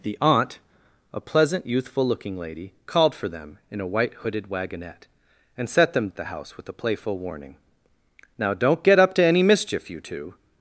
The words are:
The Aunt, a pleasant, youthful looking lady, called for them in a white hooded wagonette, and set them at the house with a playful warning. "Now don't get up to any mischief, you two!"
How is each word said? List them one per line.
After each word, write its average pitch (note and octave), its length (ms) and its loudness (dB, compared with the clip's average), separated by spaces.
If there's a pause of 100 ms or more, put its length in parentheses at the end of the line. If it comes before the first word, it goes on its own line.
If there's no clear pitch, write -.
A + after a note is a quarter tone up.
The G#2+ 160 -6
Aunt, C3+ 400 2 (540)
a - 80 -8
pleasant, D#3 460 0
youthful B2+ 400 -2
looking G2+ 300 -4
lady, E2+ 360 -10 (120)
called D#3+ 280 2
for - 160 -6
them D#2 300 -12 (100)
in G#2 100 -8
a F#2+ 80 -4
white A2 280 -2
hooded G2+ 340 -8
wagonette, F#2 580 -10 (500)
and A#2+ 120 -6
set E3 240 4
them A2 160 0
at F#2+ 100 -10
the E2+ 80 -10
house D#2 320 -12
with - 120 -16
a - 40 -14
playful G#2 460 -6
warning. D2 380 -12 (800)
"Now G2+ 160 0
don't C3+ 280 2
get G3 160 8
up F#3 160 6
to F3+ 80 4
any E3+ 200 4
mischief, G3 480 2
you E2 100 -10
two!" D#2+ 340 -10 (260)